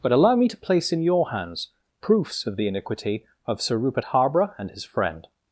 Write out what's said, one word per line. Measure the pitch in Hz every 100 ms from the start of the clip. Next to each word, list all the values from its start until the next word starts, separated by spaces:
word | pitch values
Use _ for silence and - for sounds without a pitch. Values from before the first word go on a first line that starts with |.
"But | 127
allow | 123 202
me | 247 247
to | -
place | - 180 -
in | 170
your | 165 180 160
hands | 110 87 85 - _ _ _
proofs | - 214 156 - -
of |
the | 98 104
iniquity | 95 - 107 107 107 _ _
of | - 107
Sir | - 113
Rupert | 131 127
Harborough | - 131 131 160 196 -
and | 98
his | 95
friend. | - - 92 80 - _ _